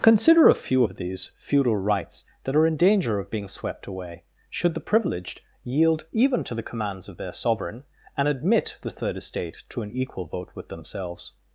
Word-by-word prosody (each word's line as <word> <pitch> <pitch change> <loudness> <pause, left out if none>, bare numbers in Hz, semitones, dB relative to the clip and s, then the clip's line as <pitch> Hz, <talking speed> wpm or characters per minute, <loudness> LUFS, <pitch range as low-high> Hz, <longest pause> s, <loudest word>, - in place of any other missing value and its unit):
Consider 315 +10 +8
a - - +7
few 130 -1 +2
of 115 - +2
these 90 +1 -1
feudal 135 -6 +2
rights 100 -1 0 0.2
that 135 - -2
are 155 +1 +6
in 160 -1 +1
danger 175 - +4
of 100 0 -6
being 105 -3 -4
swept - - -4
away 90 -3 -8 0.3
should 175 -2 0
the - - -3
Privileged 175 - -1 0.2
yield 155 +4 +2
even 250 +3 +3
to - - -5
the 115 - -3
commands 105 -5 -5
of 95 - -11
their 90 - -6
sovereign; 115 +2 -1 0.3
and 140 +1 +1
admit 140 -4 +1
the - - -4
Third - - -4
Estate 85 -1 -3
to - - -4
an 105 -2 -6
equal 125 -7 -4
vote 90 +3 -7
with - - -10
themselves. 85 +2 -5
115 Hz, 190 wpm, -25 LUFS, 95-155 Hz, 0.3 s, Consider